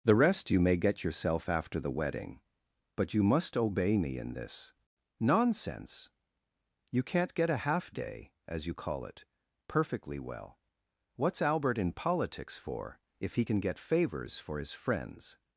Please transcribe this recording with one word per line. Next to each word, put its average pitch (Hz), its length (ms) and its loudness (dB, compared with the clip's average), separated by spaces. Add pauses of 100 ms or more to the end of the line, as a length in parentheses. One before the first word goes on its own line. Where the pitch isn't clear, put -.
The 110 120 8
rest 156 340 4
you 92 100 6
may 90 180 6
get 87 260 0
yourself 82 440 0
after 85 320 -2
the 71 120 -2
wedding, 67 500 -4 (540)
but 95 180 -2
you 107 80 4
must 120 340 4
obey 104 440 2
me 67 180 0
in 60 160 -6
this. - 400 -10 (460)
Nonsense! 131 880 0 (840)
you 127 120 2
can't 180 320 -2
get 165 140 2
a 147 80 0
half 151 360 -2
day, - 400 -8 (140)
as 82 180 -4
you 82 80 -2
call 71 300 -6
it, - 220 -16 (420)
perfectly 113 500 -2
well! 62 400 -10 (580)
What's 165 260 0
Albert 147 360 2
in 87 140 2
politics 160 680 -2
for, 57 420 -8 (200)
if - 160 -4
he 120 80 2
can 107 180 2
get 92 200 -2
favors 92 580 -2
for 76 220 -6
his 73 120 -8
friends!" 62 680 -4 (180)